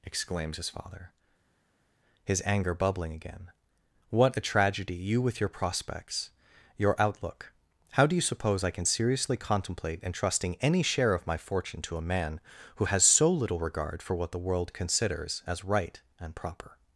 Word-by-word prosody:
exclaims 80 -2 -5
his 85 - -4
father, - - -15 1.1
his 95 -2 0
anger 100 -3 +1
bubbling 90 -2 -2
again. 90 +3 -15 0.6
"What 125 +3 +4
a - - 0
tragedy! 100 -3 +1
You 100 +7 -1
with 120 -2 -1
your 105 -2 0
prospects! - - -5 0.5
Your 100 0 +3
outlook! 105 0 -2 0.4
How 135 - +7
do 170 +5 +1
you 175 - +2
suppose 110 - 0
I 90 - 0
can 90 - -8
seriously 125 +7 +2
contemplate 90 -6 -4
entrusting 90 -1 -1
any 165 +7 +3
share 130 -6 +3
of 90 +1 -6
my 85 -1 -2
fortune - - -6
to 85 - -6
a - - -6
man 80 -3 -3 0.4
who - - 0
has 95 -2 +3
so 155 - +10
little 115 - -1
regard 80 -1 -5
for 95 - -3
what 85 -1 -5
the 90 - -6
world 90 -1 -3
considers 90 -1 -1
as 90 +2 -6
right 100 -3 -2 0.2
and 80 -1 -12
proper? - - -12
95 Hz, 165 wpm, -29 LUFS, 90-110 Hz, 1.1 s, so